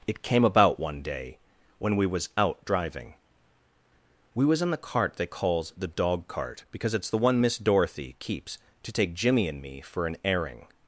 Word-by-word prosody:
It 110 Hz, 0 st, -4 dB
came 120 Hz, -1 st, +4 dB
about 100 Hz, -4 st, +7 dB
one 75 Hz, -3 st, -5 dB
day 65 Hz, -1 st, -7 dB, 0.4 s
when 105 Hz, 0 st, 0 dB
we 100 Hz, -1 st, +3 dB
was 90 Hz, -2 st, -3 dB
out -, -, +1 dB
driving. -, -, -3 dB, 1.2 s
We 125 Hz, +4 st, +3 dB
was 160 Hz, +2 st, +4 dB
in 175 Hz, 0 st, +1 dB
the 160 Hz, -, -1 dB
cart -, -, -1 dB
they -, -, -2 dB
calls 85 Hz, -2 st, -2 dB
the 95 Hz, 0 st, -4 dB
dog 85 Hz, +1 st, -1 dB
cart -, -, -7 dB
because 115 Hz, -1 st, -3 dB
it's 110 Hz, -5 st, -2 dB
the 110 Hz, -, 0 dB
one 125 Hz, +1 st, +4 dB
Miss 120 Hz, 0 st, +3 dB
Dorothy 100 Hz, -, +1 dB
keeps -, -, -7 dB, 0.2 s
to -, -, -9 dB
take 85 Hz, -, +1 dB
Jimmy 115 Hz, 0 st, +3 dB
and 70 Hz, -3 st, -8 dB
me 70 Hz, 0 st, -12 dB
for 85 Hz, +4 st, -4 dB
an 80 Hz, -, -5 dB
airing. 90 Hz, -4 st, -2 dB
95 Hz, 195 wpm, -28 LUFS, 80-115 Hz, 1.2 s, about